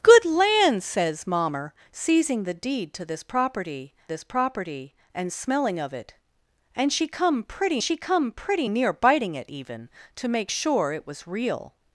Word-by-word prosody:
"Good 465 -3 +12
land!" 365 - +5
says 165 -4 -2
mommer, 155 -5 -2 0.2
seizing 315 -9 +2
the 180 -2 -5
deed 215 - -5
to 180 - -9
this 160 -1 -7
property 185 - -3
this 160 0 -8
property 185 - -4 0.2
and 180 0 -5
smelling 260 -8 -1
of 140 -2 -6
it, 120 - -12 0.6
and 275 +3 +1
she 320 - +2
come 320 -6 0
pretty 320 - -2
she 335 - +1
come 325 -6 0
pretty 330 - -2
near 245 +4 +1
biting 235 - +3
it, 130 - -10
even, 120 -5 -12 0.3
to 250 - -5
make 230 -5 -1
sure 275 - +1
it 155 - -7
was 145 +3 -13
real. 220 +7 -5
220 Hz, 165 wpm, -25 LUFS, -, 0.6 s, Good